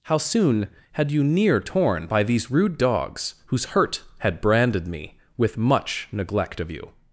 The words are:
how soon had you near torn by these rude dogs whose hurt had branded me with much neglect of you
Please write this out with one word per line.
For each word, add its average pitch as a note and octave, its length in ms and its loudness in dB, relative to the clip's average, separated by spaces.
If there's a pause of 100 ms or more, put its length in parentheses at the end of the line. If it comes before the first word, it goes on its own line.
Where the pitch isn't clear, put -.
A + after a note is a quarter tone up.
how D#3 140 0
soon C#3 500 2 (260)
had D3 180 -2
you D3 120 2
near D#3+ 360 4
torn G#2 480 0
by G#2+ 160 2
these A2+ 260 0
rude E3 300 0
dogs - 560 -2 (120)
whose B2+ 180 -2
hurt - 360 0 (180)
had F2 200 -2
branded G#2+ 480 2
me D#2+ 320 -12 (180)
with A2+ 200 0
much A#2+ 560 0
neglect G2 480 -4
of E2 100 -8
you - 220 -14 (200)